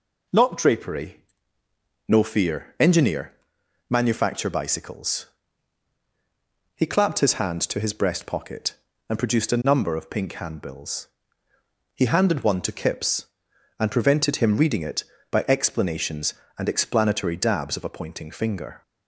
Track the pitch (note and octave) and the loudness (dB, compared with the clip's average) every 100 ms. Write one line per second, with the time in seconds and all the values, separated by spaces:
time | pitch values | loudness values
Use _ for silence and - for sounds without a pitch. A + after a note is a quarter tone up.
0 | _ _ _ F#3+ B3 E3+ D3 A2+ - D2+ | _ _ _ 4 4 4 2 2 -2 -6
1 | E2 - _ _ _ _ _ _ _ _ | -8 -12 _ _ _ _ _ _ _ _
2 | - A2 G#2 A2 F2+ D2+ - _ E3+ E3+ | 2 4 4 0 0 -2 -10 _ 4 6
3 | B2 D2 C#2 _ _ _ _ _ _ A#2+ | 4 0 -6 _ _ _ _ _ _ 0
4 | A#2+ A2 G2+ - G2 D#2+ D2 - - - | 2 2 -2 -2 -4 -4 -4 -6 -8 -10
5 | - - - _ _ _ _ _ _ _ | -8 -8 -10 _ _ _ _ _ _ _
6 | _ _ _ _ _ _ _ _ D#3 - | _ _ _ _ _ _ _ _ 0 2
7 | G3+ - C3+ - F#2+ E2+ - A2 G#2+ G2 | 0 0 0 0 -2 -2 -4 -2 -4 0
8 | F#2+ E2+ - D#2 - - - - _ _ | -2 -2 -6 -6 -6 -10 -10 -12 _ _
9 | _ A2+ A2+ A#2 - A#2+ C3+ C#3+ F2+ D#2+ | _ -4 0 0 0 0 2 2 2 -4
10 | - G#2+ F#2+ - E2+ D#2 C#2+ C#2 D2 - | -4 -6 -6 -8 -10 -10 -12 -12 -10 -10
11 | - _ _ _ _ _ _ _ _ _ | -12 _ _ _ _ _ _ _ _ _
12 | B2 D#3+ F#3+ D3+ G#2+ F#2 - - A#2 - | 2 4 4 4 2 0 -4 -2 -2 -2
13 | - - - _ _ _ _ _ G#2+ B2 | -4 -6 -8 _ _ _ _ _ 0 2
14 | A2+ D3 C#3+ - A2 G#2+ D#3 A2+ D2+ - | 2 2 0 2 2 4 2 2 -4 -6
15 | - _ _ G#2+ - C3+ - - F#2 E2 | -10 _ _ -2 2 0 0 0 -2 -2
16 | - D2+ D2+ - _ - G2 - - A#2 | -6 -4 -6 -8 _ -4 -2 -2 0 2
17 | G#2+ G#2 F#2 F2 A2+ F#2 C#2+ - - - | 2 0 -2 -2 0 -2 -4 -6 -8 -8
18 | - - D#2 - A2+ F#2+ A#1+ - _ _ | -10 -10 -14 -4 -4 -4 -8 -12 _ _